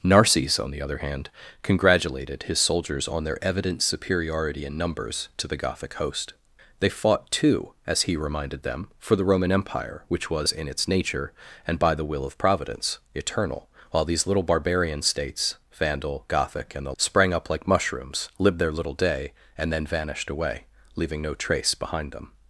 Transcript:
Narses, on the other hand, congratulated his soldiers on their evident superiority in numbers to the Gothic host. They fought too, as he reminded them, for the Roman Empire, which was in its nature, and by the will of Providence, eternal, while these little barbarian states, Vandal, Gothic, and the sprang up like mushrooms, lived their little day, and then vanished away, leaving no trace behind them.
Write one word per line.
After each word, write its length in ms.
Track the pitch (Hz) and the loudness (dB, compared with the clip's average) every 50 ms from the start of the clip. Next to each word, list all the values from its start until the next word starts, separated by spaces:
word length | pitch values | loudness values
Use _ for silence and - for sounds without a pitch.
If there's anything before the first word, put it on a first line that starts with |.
| - | 6
Narses, 560 | 92 95 - - - - 80 67 67 - - | 8 8 8 8 8 4 2 2 0 -2 -2
on 120 | 52 65 | -2 -6
the 100 | 69 71 | -6 -6
other 160 | 71 69 71 | -6 -6 -6
hand, 320 | - - 71 71 71 69 - _ - - - - - | -6 -4 -6 -6 -6 -8 -10 _ -20 -20 -20 -18 -8
congratulated 800 | - - 98 90 95 95 90 87 - 80 65 65 69 67 69 - - | 0 2 2 6 8 8 8 8 4 0 -4 -6 -8 -8 -10 -8 -4
his 160 | - 82 - | -2 0 2
soldiers 480 | - - 85 85 80 - 76 69 - | 2 2 2 0 0 -2 -4 -4 -2
on 160 | - - 82 78 | -2 -4 -2 -2
their 200 | 78 73 - - | -2 -4 -2 -2
evident 400 | 101 87 98 90 95 85 - - | 0 0 0 0 0 0 0 0
superiority 840 | - - - - - 95 87 82 80 78 80 80 76 69 71 71 | -2 -2 -4 -2 0 0 0 0 0 -2 -2 -2 -2 -2 -4 -6
in 100 | 69 71 | -6 -2
numbers 540 | 78 85 87 78 - - 57 - - - - _ | -2 -2 -2 -2 -4 -6 -6 -6 -8 -10 -10 _
to 100 | - - | -8 -6
the 100 | - 80 | -6 -4
Gothic 380 | 73 - 62 - - - - - | -4 -4 -4 -4 -6 -10 -12 -4
host. 380 | - - 71 - - - - - _ _ _ _ - - - _ _ | -4 -4 -2 -2 -4 -8 -8 -14 _ _ _ _ -20 -20 -20 _ _
They 100 | 101 98 | 0 0
fought 400 | - - - 110 104 - - _ | 0 2 4 4 4 4 2 _
too, 440 | - - - 151 113 - - - _ _ _ | -2 2 4 4 4 4 0 -8 _ _ _
as 180 | - 76 - - | -2 0 0 0
he 120 | - 87 | 0 0
reminded 480 | 76 78 73 76 76 73 71 - 69 - | -2 -2 -2 -2 -4 -4 -6 -8 -6 -6
them, 260 | - 62 73 98 - _ _ | -6 -4 -4 -8 -10 _ _
for 160 | - - 113 | 0 2 2
the 100 | 95 95 | 2 4
Roman 260 | 95 95 92 92 90 | 4 4 4 4 4
Empire, 520 | 95 95 95 - - - - 57 - - - | 4 2 2 0 -6 -6 -6 -6 -10 -14 -4
which 240 | _ 85 85 - - | _ -2 -2 -2 -2
was 200 | 82 76 73 - | -2 0 0 -2
in 160 | - 78 78 | -2 -4 -8
its 200 | 71 65 - - | -6 -4 -4 0
nature, 440 | - 92 92 85 - - 69 71 - _ - - - - - _ | 2 2 2 2 0 -4 -4 -6 -6 _ -18 -20 -20 -20 -10 _
and 100 | - 85 | -4 0
by 160 | 76 85 82 78 | 2 4 2 4
the 120 | 76 78 | 2 -2
will 200 | 73 76 69 67 | -4 -4 -4 -4
of 140 | 67 - _ | -6 -4 _
Providence, 580 | - 95 98 92 69 64 60 - - - - - _ _ _ | 4 4 4 2 0 -8 -8 -6 -4 -6 -6 -6 _ _ _
eternal, 560 | - - - - - 104 80 58 - - _ _ - - _ | -6 -6 -4 -2 -2 -2 -2 -4 -8 -10 _ _ -20 -14 _
while 140 | - 80 78 | 0 0 2
these 200 | 78 85 78 - | 2 0 0 0
little 160 | 90 101 101 | 2 0 0
barbarian 600 | 87 - 85 80 73 87 87 90 87 80 73 73 - | 2 2 2 2 2 2 2 2 2 0 -2 -2 -2
states, 520 | - - 71 73 67 - - - - - _ _ _ - | -2 -2 -2 -4 -6 -6 -4 -4 -4 -6 _ _ _ -6
Vandal, 480 | - 80 76 73 71 73 73 71 69 - | -4 -2 -2 -2 -2 -4 -6 -6 -6 -6
Gothic, 460 | - 82 73 65 - - 73 - - - | -2 0 0 0 0 -4 -10 -10 -8 -10
and 120 | 71 69 | -10 -8
the 80 | 69 65 | -8 -4
sprang 340 | - - - - 101 95 92 | -4 -4 2 4 4 4 6
up 160 | 87 82 - | 4 0 0
like 200 | - 78 76 - | -2 -4 -2 2
mushrooms, 640 | - 95 85 - - - 62 65 65 - - - - _ - | 2 2 2 2 -2 -6 -6 -10 -8 -8 -8 -8 -8 _ 2
lived 180 | 92 101 87 | 4 4 4
their 140 | 85 87 80 | 4 0 0
little 220 | 76 80 82 - 73 | 0 -2 -4 -6 -2
day, 380 | - 92 87 73 67 71 - - _ - - _ | 0 0 0 0 -2 -4 -10 -12 _ -20 -20 _
and 160 | - 80 80 | -4 -2 -2
then 140 | 80 80 76 | 0 -2 -2
vanished 440 | - 85 80 78 76 67 - - - | -2 -2 -4 -4 -4 -6 -8 -6 -6
away, 340 | 76 76 82 71 57 - - _ _ - - - - | -4 -4 -2 -4 -4 -6 -12 _ _ -20 -20 -10 -4
leaving 260 | - 85 76 78 76 | -4 -2 -2 -2 -4
no 140 | 78 78 73 | -4 -6 -6
trace 400 | - - - 85 - - - - | -6 -2 -2 -2 0 0 -2 -2
behind 360 | - - - - 80 73 71 | -2 -6 -6 -4 -6 -6 -6
them. 200 | - - - - - _ _ | -10 -12 -14 -16 -20 _ _